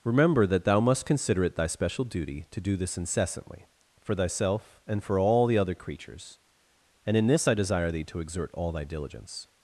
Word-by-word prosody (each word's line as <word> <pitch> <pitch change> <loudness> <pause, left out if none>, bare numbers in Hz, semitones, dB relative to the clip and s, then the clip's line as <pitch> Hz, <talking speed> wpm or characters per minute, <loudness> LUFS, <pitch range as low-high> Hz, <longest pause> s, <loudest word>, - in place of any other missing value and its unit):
Remember 125 -1 +5
that 95 -1 +1
thou 100 0 +5
must 130 +3 +3
consider 140 - +1
it 85 - -1
thy 80 -1 0
special 90 +10 -2
duty 80 - -7
to - - -9
do 100 +1 -1
this 95 -1 -4
incessantly 85 -1 -4 0.3
for 105 - -3
thyself 95 +2 -2
and 105 -1 -3
for 95 -2 0
all 115 +5 +5
the 115 -3 +3
other 95 -2 0
creatures - - -14 0.7
and 105 - 0
in 110 0 +4
this 155 +5 +4
I - - +5
desire 90 -5 0
thee 80 -1 -5
to 85 - -9
exert 85 +2 -6
all 85 0 -4
thy 80 -3 -7
diligence. 75 -3 -10
95 Hz, 200 wpm, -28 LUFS, 85-110 Hz, 0.7 s, Remember